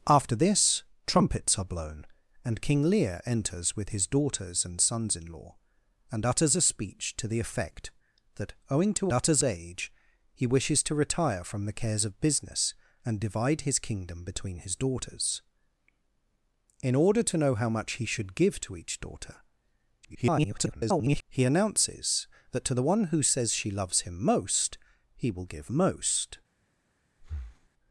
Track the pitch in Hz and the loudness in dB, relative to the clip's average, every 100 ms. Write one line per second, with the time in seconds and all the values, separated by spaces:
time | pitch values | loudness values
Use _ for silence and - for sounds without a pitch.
0 | - 147 - 117 175 196 - - - - | 6 4 4 2 4 6 4 2 -4 -10
1 | - - 220 - - - 92 87 78 76 | 2 4 4 2 0 0 0 -4 -6 -10
2 | - - _ - 123 110 - 143 151 214 | -18 -20 _ -8 -4 -2 2 4 4 4
3 | 120 85 - 117 98 87 85 - 101 110 | 2 -2 -2 -2 -2 -2 -4 -4 -6 -2
4 | - 139 147 - 90 87 - 87 - 117 | 0 2 2 -2 -4 -4 -4 2 2 2
5 | 110 - 82 82 87 - _ _ _ _ | -2 -4 -6 -14 -16 -20 _ _ _ _
6 | _ 110 117 131 156 185 - - 101 - | _ -2 0 2 4 4 4 2 -10 -6
7 | - - 104 113 - - 85 - - _ | -8 -6 -4 -2 -2 -4 -6 -10 -18 _
8 | _ _ _ - 107 - _ 139 202 - | _ _ _ -12 -10 -12 _ 0 2 0
9 | 190 123 - 147 139 87 85 87 - _ | 0 2 4 4 2 -2 -10 -12 -12 _
10 | _ _ _ _ 123 131 - 143 - 151 | _ _ _ _ 2 2 2 0 0 0
11 | 143 - 156 95 87 107 104 - 113 107 | 0 2 0 0 -6 -6 -4 -2 -2 0
12 | 107 - 151 139 - - - - _ _ | -2 0 0 0 -4 -4 -4 -4 _ _
13 | 123 107 107 110 123 156 143 - - 104 | -4 -2 -2 0 0 0 -2 -4 -4 -6
14 | 87 85 87 - 98 87 - - 131 123 | -6 -10 -10 -8 -8 -10 -8 -2 -2 -2
15 | - - - - _ _ _ _ _ _ | -8 -6 -6 -6 _ _ _ _ _ _
16 | _ _ _ _ _ _ _ _ 135 127 | _ _ _ _ _ _ _ _ 0 4
17 | 180 214 220 165 143 117 117 110 - - | 4 4 2 2 2 2 0 0 -4 -6
18 | 113 - 98 - 196 - - 90 - - | -4 -4 -6 2 2 2 -10 -12 -10 -10
19 | - - - - _ _ _ _ _ _ | -10 -12 -16 -18 _ _ _ _ _ _
20 | - - 120 156 123 104 113 - 110 175 | -20 -2 2 2 0 -2 -4 -2 0 2
21 | 117 147 - - 127 156 214 - - - | 2 0 -2 0 4 4 2 0 -2 -2
22 | - - - - _ 127 - 123 131 214 | -4 -4 -4 -18 _ -6 -2 0 2 2
23 | 180 160 131 - 117 - 110 101 92 - | 2 2 2 2 0 -2 -2 -4 -2 -2
24 | - 87 131 226 95 - - - - _ | -2 -2 2 2 0 -2 -2 -6 -20 _
25 | _ - 123 90 92 76 73 135 180 85 | _ -6 -4 -4 -10 -10 -4 0 0 0
26 | - - - - _ _ _ _ _ _ | -2 -2 -4 -14 _ _ _ _ _ _
27 | _ _ - - - - _ _ _ | _ _ -12 -10 -10 -18 _ _ _